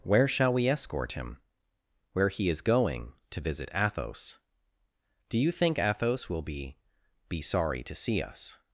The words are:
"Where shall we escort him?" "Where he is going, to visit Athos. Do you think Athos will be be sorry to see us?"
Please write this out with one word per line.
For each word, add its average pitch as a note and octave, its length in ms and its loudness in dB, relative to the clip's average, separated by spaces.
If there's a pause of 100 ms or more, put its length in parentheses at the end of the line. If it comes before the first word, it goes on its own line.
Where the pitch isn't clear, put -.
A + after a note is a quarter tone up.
"Where A2 240 6
shall C3 240 2
we B2 160 2
escort - 440 -2
him?" A#1+ 300 -8 (720)
"Where F#2+ 160 2
he F#2+ 200 0
is D#2 120 2
going, F#2 520 0 (160)
to - 120 -6
visit D2 320 -4
Athos. E2+ 640 -2 (920)
Do - 80 -2
you C#3+ 140 2
think E3+ 260 0
Athos A#2 500 0
will E2 140 -2
be C#2+ 360 -8 (520)
be E2 120 -2
sorry D2+ 420 0
to D2+ 120 -8
see G2+ 260 0
us?" - 400 -6 (140)